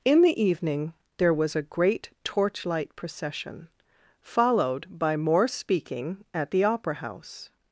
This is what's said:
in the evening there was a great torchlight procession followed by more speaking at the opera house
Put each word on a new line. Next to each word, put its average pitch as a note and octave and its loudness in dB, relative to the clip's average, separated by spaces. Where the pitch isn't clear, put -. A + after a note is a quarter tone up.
in D4+ 6
the F4 4
evening D#3+ 0
there F3 4
was D#3 0
a D#3 0
great F3+ -2
torchlight F3+ -4
procession - -10
followed F3+ 0
by E3 -2
more D#3+ 4
speaking E3 -4
at D#3 -4
the F#3+ 2
opera G#3 -2
house - -12